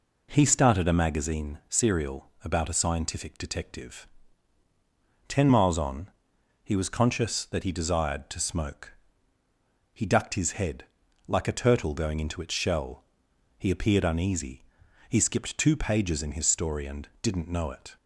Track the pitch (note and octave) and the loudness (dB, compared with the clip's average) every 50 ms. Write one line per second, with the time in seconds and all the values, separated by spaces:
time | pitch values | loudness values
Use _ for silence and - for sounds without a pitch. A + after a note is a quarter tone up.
0 | _ _ _ _ _ _ - D3 D3 - - - C#3+ B2 G#2+ F#2 E2+ F2 E2+ E2+ | _ _ _ _ _ _ 4 4 6 6 6 6 6 6 6 6 4 4 4 4
1 | E2+ E2 D2+ D#2 C#2+ D#2+ D#2+ D#2 D2+ D2 D2 - _ _ - - B2 A2+ F#2+ E2 | 2 2 0 -2 -4 -2 -4 -4 -4 -8 -10 -12 _ _ -2 2 2 2 2 2
2 | D2 C2+ C2+ C2+ - - _ _ - E2+ E2+ E2+ D#2+ D#2+ E2+ - - E2+ E2+ E2+ | -2 -4 -8 -10 -14 -18 _ _ -6 -2 -2 -2 -2 -2 -2 -2 0 0 0 0
3 | D#2+ - - - - D#2+ - _ - - - F#2 E2+ - - - - - - - | -2 -4 -6 -8 -12 -14 -10 _ -10 -8 -6 -8 -8 -8 -14 -14 -14 -14 -16 -20
4 | - - - - - - _ _ _ _ _ _ _ _ _ _ _ _ _ _ | -20 -20 -20 -20 -20 -20 _ _ _ _ _ _ _ _ _ _ _ _ _ _
5 | _ _ _ _ _ _ - C#3 C#3+ C#3+ B2+ A2 F#2+ F#2 E2 E2 D2+ C#2 C2+ C2+ | _ _ _ _ _ _ 0 4 6 6 6 6 6 4 4 0 -2 -4 -4 -8
6 | F#2 - _ _ _ _ _ _ _ _ _ _ _ - G#2+ F#2+ F#2 - - - | -12 -14 _ _ _ _ _ _ _ _ _ _ _ -2 -2 0 0 -2 2 2
7 | A#2 B2 - - A#2+ G2+ - - - _ - F2+ - F#2+ E2+ F2 E2 E2 F2 E2 | 2 2 4 0 -2 -2 -2 -8 -8 _ -6 -4 -4 -2 -4 -2 -2 0 0 0
8 | D#2+ D2 C#2 C#2 - _ - F2 - - - E2+ D2+ C#2+ C#2 _ - - - - | 0 0 -4 -6 -8 _ -8 -8 -6 -4 -2 -4 -4 -4 -8 _ -20 -20 -20 -20
9 | _ _ _ _ _ _ _ _ _ _ _ _ _ _ _ _ _ _ _ - | _ _ _ _ _ _ _ _ _ _ _ _ _ _ _ _ _ _ _ -8
10 | A2 F2+ A2+ A2 - - - G#2 F2 - - - G2+ D#2+ C2+ - - _ _ _ | -2 2 2 2 2 0 -4 -4 -4 -4 -2 -2 -4 -4 -4 -8 -16 _ _ _
11 | _ _ _ _ _ - G2+ F#2 - - G#2 - - B2 B2 A#2+ - D#2+ D2 - | _ _ _ _ _ -2 -2 0 0 -2 -6 2 4 4 4 4 2 -4 -2 -2
12 | D#2+ D#2 D#2 D#2 D#2 D2+ - - E2 - - - - G2 F2 D#2 C2+ C2 C2 - | -2 -2 -2 -2 -2 -4 -4 -8 -8 -6 -6 -2 0 0 0 0 -2 -6 -12 -16
13 | _ _ _ _ _ _ _ _ _ _ _ _ - G2 F2 - - A2 G2+ F#2+ | _ _ _ _ _ _ _ _ _ _ _ _ -2 -2 0 2 2 4 4 4
14 | F2 E2+ D#2+ E2 F2 G2 F#2+ D#2+ D2 C2 B1+ - - _ _ _ - _ _ _ | 4 2 0 0 0 0 -2 -2 -6 -8 -12 -16 -20 _ _ _ -20 _ _ _
15 | - _ - A2 - - - A2+ - - - - - D3+ D#3+ - - - G#2+ A2 | -10 _ 2 2 2 2 0 -4 -4 -4 -6 2 2 2 2 2 0 0 0 0
16 | G#2 F2 D#2+ C#2+ D#2 D2+ C#2+ D#2 D2+ - - - F2 D#2+ D2+ D2+ C#2+ C#2 C#2+ C#2+ | 0 0 -2 -2 -4 -6 -6 -2 0 0 0 0 -2 -4 -4 -4 -6 -6 -8 -10
17 | C#2+ - _ _ - A#2 F#2+ F2+ D#2+ F2 F2 F2 E2 C#2+ B1+ - _ - - _ | -12 -14 _ _ -4 -2 -2 -2 -4 -2 -2 -2 -2 -4 -6 -10 _ -20 -20 _
18 | _ | _